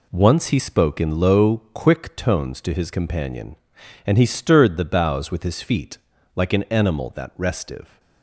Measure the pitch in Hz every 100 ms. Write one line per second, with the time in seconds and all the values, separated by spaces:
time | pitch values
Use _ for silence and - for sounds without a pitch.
0 | _ 87 101 160 - 135 - - 80 -
1 | 80 80 90 101 107 113 _ - 156 165
2 | - - - 90 65 67 - 87 82 -
3 | 85 90 69 62 53 - _ _ - -
4 | - 101 120 - - 160 117 80 78 92
5 | 82 69 69 85 87 - - 107 64 -
6 | _ _ _ - 92 101 - 110 101 76
7 | 62 - 64 - 90 - - 67 - _
8 | _ _